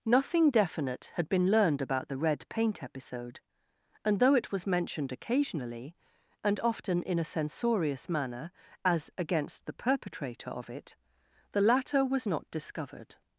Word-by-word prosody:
Nothing 275 +7 +5
definite 165 - +1
had 170 -3 -1
been 185 +1 +3
learned 190 -10 +4
about 130 -1 -2
the 135 - -4
red 155 0 0
paint 225 -8 0
episode, 125 -2 -9 0.7
and 205 -2 +3
though 265 +3 +7
it 245 - +1
was 195 0 -3
mentioned 170 -7 -1
occasionally, 150 - -2 0.5
and 205 0 +2
often 205 -6 0
in 180 -2 -1
a 165 - +1
censorious 155 - -1
manner 150 -1 -3 0.3
as 170 -4 +2
against 165 -4 -2
the - - -7
perpetrator 200 - -3
of - - -8
it, - - -10 0.6
the 200 - +2
latter 265 +5 +4
was 260 -5 0
not 165 -7 -1
discovered. 155 -2 -7
175 Hz, 150 wpm, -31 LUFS, 145-225 Hz, 0.7 s, though